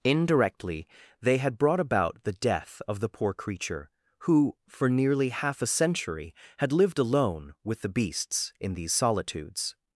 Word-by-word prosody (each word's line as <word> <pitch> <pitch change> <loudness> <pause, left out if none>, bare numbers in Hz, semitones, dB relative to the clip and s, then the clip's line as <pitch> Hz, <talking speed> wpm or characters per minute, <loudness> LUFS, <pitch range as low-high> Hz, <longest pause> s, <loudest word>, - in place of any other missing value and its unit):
Indirectly 130 - +2 0.3
they 125 +1 +4
had 135 -3 -1
brought 150 +7 +4
about 95 - 0
the 105 - -2
death 95 - -2
of 105 -1 -4
the 115 +1 -2
poor 105 -2 -2
creature 90 -8 -7 0.4
who 150 -4 +5
for 130 - 0
nearly 135 +1 +3
half 140 +2 -3
a 125 - 0
century 105 - 0 0.2
had 140 -1 0
lived 175 0 +4
alone 110 - +1
with 110 +2 -5
the 105 - -4
beasts 100 - -1
in 95 -2 -5
these 85 -2 -2
solitudes. 95 - 0
120 Hz, 155 wpm, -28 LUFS, 95-140 Hz, 0.4 s, who